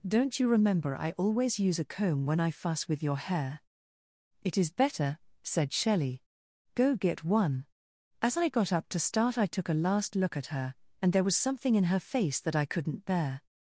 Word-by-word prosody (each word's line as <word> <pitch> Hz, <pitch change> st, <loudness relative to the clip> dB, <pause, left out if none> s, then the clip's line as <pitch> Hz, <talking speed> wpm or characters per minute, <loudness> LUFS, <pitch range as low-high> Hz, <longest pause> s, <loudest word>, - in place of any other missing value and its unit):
"Don't 245 Hz, +6 st, +2 dB
you 255 Hz, -, +4 dB
remember 200 Hz, -, +3 dB
I 160 Hz, +4 st, -3 dB
always 215 Hz, +6 st, +1 dB
use 185 Hz, -4 st, +2 dB
a 160 Hz, -, -2 dB
comb 155 Hz, -5 st, -1 dB
when 155 Hz, +3 st, +1 dB
I 165 Hz, 0 st, +2 dB
fuss 165 Hz, 0 st, -3 dB
with 155 Hz, -1 st, -2 dB
your 140 Hz, -2 st, 0 dB
hair?" 150 Hz, -3 st, -4 dB, 0.8 s
"It 190 Hz, -3 st, -3 dB
is 180 Hz, -5 st, +2 dB
better," 160 Hz, -, 0 dB, 0.2 s
said 150 Hz, -5 st, 0 dB
Shelley. 145 Hz, -, +1 dB, 0.5 s
"Go 265 Hz, +2 st, +3 dB
get 180 Hz, -6 st, -1 dB
one." 160 Hz, -8 st, +1 dB, 0.5 s
As 235 Hz, +1 st, +1 dB
I 340 Hz, -1 st, +2 dB
got 225 Hz, -, +1 dB
up 170 Hz, -1 st, -1 dB
to 175 Hz, -, -2 dB
start 235 Hz, +8 st, +1 dB
I 220 Hz, -, +4 dB
took 185 Hz, -1 st, -5 dB
a 155 Hz, -1 st, +1 dB
last 205 Hz, +4 st, 0 dB
look 185 Hz, -4 st, 0 dB
at 140 Hz, -3 st, -5 dB
her, 130 Hz, -3 st, -5 dB, 0.3 s
and 180 Hz, -1 st, +4 dB
there 190 Hz, -1 st, +4 dB
was 190 Hz, -1 st, +4 dB
something 265 Hz, -2 st, +1 dB
in 205 Hz, -, +4 dB
her 185 Hz, +2 st, +2 dB
face 185 Hz, -, -1 dB
that 160 Hz, -1 st, -3 dB
I 150 Hz, -1 st, +3 dB
couldn't 160 Hz, +5 st, -4 dB
bear. 160 Hz, -8 st, -2 dB
180 Hz, 200 wpm, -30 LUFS, 155-215 Hz, 0.8 s, you